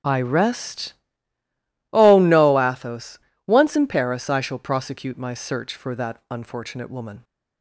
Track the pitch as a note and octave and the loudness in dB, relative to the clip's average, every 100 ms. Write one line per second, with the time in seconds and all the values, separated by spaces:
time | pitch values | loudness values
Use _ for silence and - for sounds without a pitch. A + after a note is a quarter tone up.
0 | C#3+ C3+ B2 D3+ A3 B3 - - - _ | -2 -2 0 0 0 -2 -12 -12 -14 _
1 | _ _ _ _ _ _ _ _ _ A3 | _ _ _ _ _ _ _ _ _ 6
2 | G#3+ G3 F3 E3 D3 C3+ B2+ B2+ B2 A#2+ | 8 8 6 6 6 4 0 -4 -12 -12
3 | - - _ _ - A#3 D4+ D4+ C#4+ D#3 | -14 -20 _ _ 2 4 4 2 0 0
4 | B2 B2 - C3+ C3 B2+ - C3+ - C3 | -2 -4 -4 -4 -4 -10 -4 -4 -4 -10
5 | C3 B2 B2 A#2+ - C3 A2+ - C3 B2 | -10 -10 -10 -10 -8 -8 -8 -12 -10 -8
6 | A#2 A2+ _ A#2+ A#2 B2 A2+ B2 A#2+ B2+ | -8 -10 _ -12 -10 -12 -12 -12 -12 -12
7 | A2+ G#2+ _ _ _ _ | -14 -16 _ _ _ _